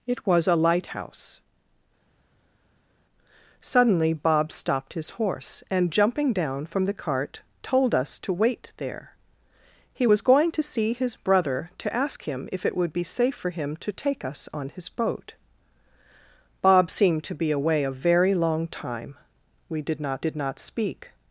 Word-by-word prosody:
It 245 Hz, -3 st, -3 dB
was 175 Hz, -4 st, +4 dB
a 175 Hz, -, +6 dB
lighthouse. 170 Hz, +2 st, -1 dB, 2.2 s
Suddenly 195 Hz, -11 st, +4 dB
Bob 155 Hz, 0 st, +2 dB
stopped 135 Hz, 0 st, -3 dB
his 160 Hz, -2 st, -5 dB
horse, 215 Hz, -5 st, -3 dB
and 180 Hz, -3 st, +1 dB
jumping 240 Hz, -, +3 dB
down 150 Hz, -6 st, -2 dB
from 190 Hz, +3 st, -1 dB
the 200 Hz, -, 0 dB
cart, 140 Hz, -8 st, -4 dB, 0.2 s
told 260 Hz, -2 st, +2 dB
us 130 Hz, -, -1 dB
to 190 Hz, -, -3 dB
wait 225 Hz, +7 st, 0 dB
there. -, -, -8 dB, 0.8 s
He 250 Hz, -, +1 dB
was 210 Hz, -3 st, +5 dB
going 285 Hz, +6 st, +6 dB
to 310 Hz, -, 0 dB
see 230 Hz, -6 st, 0 dB
his 250 Hz, -1 st, -2 dB
brother 170 Hz, -6 st, +1 dB
to -, -, -4 dB
ask 270 Hz, +4 st, -1 dB
him 135 Hz, -3 st, -6 dB
if 185 Hz, -1 st, -6 dB
it -, -, 0 dB
would 175 Hz, -3 st, 0 dB
be 175 Hz, +2 st, -2 dB
safe 245 Hz, +9 st, +1 dB
for 180 Hz, -, -4 dB
him 155 Hz, -4 st, -5 dB
to 210 Hz, +5 st, -5 dB
take 280 Hz, +7 st, -3 dB
us 130 Hz, +3 st, -5 dB
on 140 Hz, -3 st, -6 dB
his 180 Hz, +2 st, -9 dB
boat. 230 Hz, -1 st, -4 dB, 1.3 s
Bob 185 Hz, -2 st, +6 dB
seemed 170 Hz, -6 st, +3 dB
to -, -, -5 dB
be 155 Hz, 0 st, -1 dB
away 150 Hz, 0 st, +2 dB
a 135 Hz, -, -1 dB
very 175 Hz, +8 st, +3 dB
long 165 Hz, -2 st, +1 dB
time. 125 Hz, -3 st, -8 dB, 0.5 s
We 155 Hz, -2 st, -4 dB
did 155 Hz, 0 st, -3 dB
not 135 Hz, -1 st, -4 dB
did 160 Hz, +2 st, -3 dB
not 140 Hz, -1 st, -4 dB
speak. 215 Hz, -4 st, -4 dB
175 Hz, 165 wpm, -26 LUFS, 155-215 Hz, 2.2 s, a